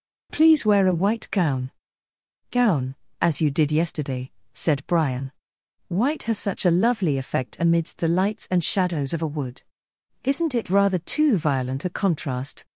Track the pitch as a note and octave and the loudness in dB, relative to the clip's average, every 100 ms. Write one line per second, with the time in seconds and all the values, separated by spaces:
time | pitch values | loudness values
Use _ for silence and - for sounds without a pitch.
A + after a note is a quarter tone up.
0 | _ _ _ - D#4+ D#4 G#3+ G3+ F#3+ E3+ | _ _ _ 2 4 6 4 4 4 2
1 | F#3+ A3+ - G3 D#3+ C3 B2+ _ _ _ | 0 0 -2 0 0 0 -4 _ _ _
2 | _ _ _ _ _ B3 A#3+ D3 B2+ - | _ _ _ _ _ 0 2 2 -2 -8
3 | - _ E3+ D3 D3+ C#3+ D3 D3+ E3+ - | -20 _ 0 2 0 2 0 2 0 -4
4 | C#3 B2+ B2+ - - - - C#3 - E3+ | -4 -6 -8 -16 -14 -4 0 0 0 0
5 | D3 B2+ C3+ _ _ _ _ _ _ F3 | 0 -2 -6 _ _ _ _ _ _ -2
6 | C4 D#4 - A3 G#3 - F3+ E3+ A3+ A#3+ | -2 -2 -4 -2 -2 0 2 2 2 0
7 | F3 C3+ - C#3+ B2+ - E3+ E3+ D#3+ - | 0 0 -2 -4 -4 -2 2 2 0 -4
8 | E3 F3 G3 G#3+ - F3+ - G3+ F3+ D#3+ | -2 0 0 -4 -2 -2 0 0 0 -2
9 | C3+ D#3 D#3+ D3+ C3 B2 _ _ _ _ | -2 -2 -4 -4 -6 -8 _ _ _ _
10 | _ _ - C#4 E4 A#3+ - G3 G3+ F3+ | _ _ -4 -2 0 -2 0 2 2 0
11 | - - D4+ G3 D3+ C3 B2+ C3 F3+ - | -4 0 2 2 0 0 -2 -4 -6 -2
12 | G3 D#3 C#3+ B2+ C3+ - - | -2 0 -2 -4 -4 -8 -12